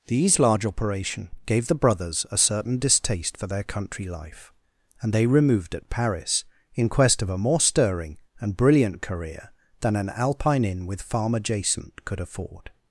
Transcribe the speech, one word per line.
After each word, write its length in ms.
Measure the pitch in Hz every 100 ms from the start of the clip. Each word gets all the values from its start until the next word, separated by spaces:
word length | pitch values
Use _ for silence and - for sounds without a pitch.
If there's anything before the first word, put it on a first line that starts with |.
| -
These 320 | 120 190 -
large 260 | 123 107
operation 640 | 104 - 107 98 95 - 92 -
gave 220 | - 110 117
the 80 |
brothers 500 | 156 131 92 87 80 -
a 60 | 101
certain 420 | - 107 113 127
distaste 580 | 131 - - 95 - -
for 100 | 95
their 160 | 98
country 420 | 101 104 98 -
life, 460 | 95 85 78 - - _ _ _ _ _
and 120 | 113
they 140 | 110 117
removed 480 | 143 143 110 85
at 140 | 82 -
Paris 540 | - 120 85 - - - _ _
in 160 | - 117
quest 320 | - 127 -
of 80 | 95
a 80 | 92
more 220 | 113 160
stirring 580 | - - 110 90 80 78 _ -
and 180 | 104 95
brilliant 440 | 127 151 110 -
career 520 | - 87 80 80 - _ _ _
than 140 | 117
an 140 | 104 98
Alpine 560 | - 127 143 151 139
inn 200 | 107 92
with 160 | 90 98
farm 340 | - 117 110
adjacent 680 | 117 104 107 - - - -
could 140 | - 92
afford. 520 | 87 - 92 90 - _ _